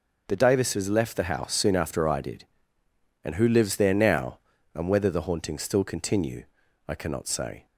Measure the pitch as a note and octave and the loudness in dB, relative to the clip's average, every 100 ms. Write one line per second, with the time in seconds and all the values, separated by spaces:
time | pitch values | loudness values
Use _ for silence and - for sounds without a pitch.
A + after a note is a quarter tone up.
0 | _ _ - G2 B2+ C3 A#2+ G2+ G2 G#2+ | _ _ -6 2 4 4 0 -2 0 0
1 | A2+ - F2 C#2 - - A2 F#2 D#2+ - | 0 -4 -4 -4 -4 0 2 2 0 0
2 | D#2 D2 B1+ G#1+ - _ _ _ _ _ | 0 0 -4 -12 -18 _ _ _ _ _
3 | _ _ C2+ D#2+ A#2 A#2 G#2 - G2+ G2 | _ _ -10 0 4 4 2 2 2 4
4 | G#2+ D#2 B1 - _ _ _ D#2+ F2 G2+ | 4 2 -2 -12 _ _ _ -8 0 2
5 | G2 E2+ F2+ E2+ - D2+ - G2+ F#2+ E2+ | 2 0 -2 -4 -4 -8 -2 0 0 -6
6 | - G#2 C#2+ B1 - _ _ _ - D2 | -2 -2 -2 -8 -16 _ _ _ -10 -8
7 | E2+ C2+ - - A#1 G1+ _ | -6 -8 -6 -6 -6 -10 _